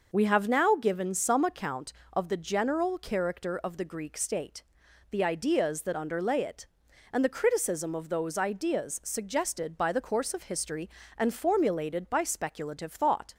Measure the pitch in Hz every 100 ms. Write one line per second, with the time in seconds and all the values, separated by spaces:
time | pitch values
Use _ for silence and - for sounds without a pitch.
0 | _ 196 214 208 208 254 359 392 226 185
1 | 185 190 - 247 349 - 170 131 143 -
2 | - - 175 190 160 196 240 311 359 359
3 | - 202 175 - 180 180 185 170 175 165
4 | 151 - - 196 143 - _ _ _ -
5 | _ 202 170 165 262 330 160 156 - 156
6 | 156 165 190 277 160 - - _ _ -
7 | - 247 262 - 466 494 - 165 165 160
8 | 160 170 160 175 196 202 330 240 143 -
9 | - - 202 269 359 - 160 165 170 214
10 | - 220 269 370 - 180 - 156 175 -
11 | - - 226 233 330 415 262 165 156 170
12 | 185 277 339 - 156 - 151 147 160 -
13 | 302 - -